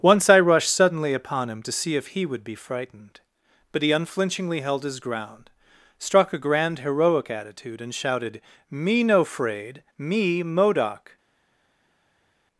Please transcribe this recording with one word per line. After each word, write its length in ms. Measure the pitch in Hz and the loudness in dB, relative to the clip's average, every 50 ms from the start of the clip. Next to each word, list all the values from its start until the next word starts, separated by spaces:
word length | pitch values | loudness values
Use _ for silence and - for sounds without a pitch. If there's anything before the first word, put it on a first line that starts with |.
| - | 8
Once 280 | 180 208 202 - - | 6 6 6 8 8
I 80 | 196 190 | 8 8
rushed 360 | 180 175 165 160 - - - | 8 6 4 4 4 0 2
suddenly 380 | - 190 180 175 156 151 147 135 | 4 4 4 4 -2 -4 -4 -4
upon 380 | 135 - - 143 131 123 120 | -4 -6 -6 -6 -6 -6 -6
him 100 | 110 110 | -10 -10
to 100 | 107 127 | -10 -8
see 240 | 117 - - 165 156 | -8 -6 -6 -4 -4
if 120 | 139 - | -4 -4
he 180 | - - 196 185 | -4 -6 -6 -4
would 180 | 151 131 110 104 | -4 -6 -8 -10
be 120 | 117 110 | -12 -14
frightened; 640 | - - - 131 123 131 _ - 104 107 101 _ - _ _ _ _ _ _ _ _ _ _ | -14 -10 -10 -8 -8 -8 _ -16 -20 -20 -20 _ -20 _ _ _ _ _ _ _ _ _ _
but 120 | - 156 147 | -4 0 2
he 80 | 151 | 2
unflinchingly 720 | 151 156 165 - - 190 190 185 185 - 185 175 170 156 | 2 2 0 -4 -2 -2 -2 -2 -2 -6 -4 -4 -4 -4
held 220 | 131 139 143 135 139 | -2 -4 -4 -4 -4
his 160 | 143 135 127 | -8 -10 -8
ground, 520 | - 123 117 110 107 104 110 - - _ _ _ _ _ _ _ _ _ _ _ | -8 -8 -6 -6 -8 -12 -16 -20 -20 _ _ _ _ _ _ _ _ _ _ _
struck 340 | - - - 196 180 185 - | -6 4 4 4 4 4 -4
a 60 | 151 | -6
grand 400 | 139 143 147 151 160 165 170 135 | -2 0 0 0 0 -2 -4 -6
heroic 500 | 127 147 139 147 160 175 165 147 117 - | -6 -4 0 2 2 2 2 2 -2 -4
attitude, 520 | 117 107 104 107 101 - - 123 113 113 | -10 -10 -10 -14 -18 -16 -14 -14 -14 -12
and 120 | 117 120 120 | -12 -12 -10
shouted, 480 | - - 139 127 123 117 110 107 107 _ _ - _ _ _ | -6 -2 -2 -2 -2 -4 -8 -10 -12 _ _ -20 _ _ _
"Me 320 | 139 139 160 190 226 240 233 | -10 -6 -2 0 0 0 2
no 200 | 226 208 185 156 | 4 4 4 2
fraid; 600 | - - - 131 113 104 104 104 117 135 139 _ _ _ - | 0 -4 -6 -4 -4 -4 -8 -12 -14 -18 -20 _ _ _ -12
me 420 | 139 151 190 226 208 175 170 175 | -6 -4 -2 0 0 0 -2 -2
Modoc!" 680 | 170 165 165 180 196 208 196 147 113 104 101 - _ - _ _ _ _ _ _ _ _ _ _ _ _ _ _ _ _ _ _ _ _ _ _ _ _ _ _ _ _ _ | -4 -2 0 2 2 2 2 0 -2 -2 -4 -12 _ -20 _ _ _ _ _ _ _ _ _ _ _ _ _ _ _ _ _ _ _ _ _ _ _ _ _ _ _ _ _